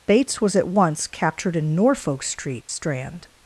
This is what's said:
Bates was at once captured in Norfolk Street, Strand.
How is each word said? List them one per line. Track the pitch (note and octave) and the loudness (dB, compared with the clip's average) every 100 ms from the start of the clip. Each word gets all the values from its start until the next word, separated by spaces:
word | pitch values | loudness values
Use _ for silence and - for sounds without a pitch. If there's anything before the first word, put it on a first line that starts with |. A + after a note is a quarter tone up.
Bates | - G#3+ C4+ - | 4 4 4 0
was | G#3 | 2
at | F#3+ - | 2 2
once | G3 E3+ D3+ - | 2 2 2 -8
captured | - E3 - F#3+ | -2 -2 0 -4
in | E3 D#3 | -2 0
Norfolk | D#3+ A#3+ C#4+ - C3+ | 2 2 2 -2 -4
Street, | - - D3 B2 - | -6 -8 -8 -8 -10
Strand. | - E3 C3 C3+ F3 - _ | -8 -6 -6 -8 -14 -18 _